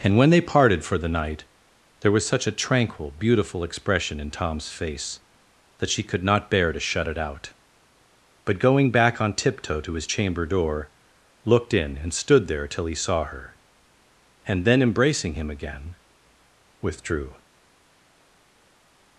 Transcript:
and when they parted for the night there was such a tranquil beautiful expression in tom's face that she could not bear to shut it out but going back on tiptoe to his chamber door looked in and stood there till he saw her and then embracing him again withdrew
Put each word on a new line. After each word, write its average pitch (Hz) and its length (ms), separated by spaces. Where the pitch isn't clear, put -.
and 101 140
when 139 140
they 170 100
parted 120 420
for 98 140
the 82 120
night 78 360
there 104 100
was 107 140
such - 220
a 107 40
tranquil 101 680
beautiful 104 440
expression - 560
in 73 120
tom's 80 380
face - 500
that - 120
she - 120
could 98 220
not 101 260
bear 87 240
to 73 60
shut - 280
it 80 100
out 76 340
but 101 140
going 131 340
back 117 300
on 107 140
tiptoe - 440
to 78 140
his 80 140
chamber 87 420
door 78 460
looked 117 300
in 73 260
and 82 140
stood 127 320
there 73 220
till 87 180
he 82 80
saw 82 300
her - 320
and 92 180
then 123 160
embracing 120 540
him 78 160
again 73 460
withdrew 76 540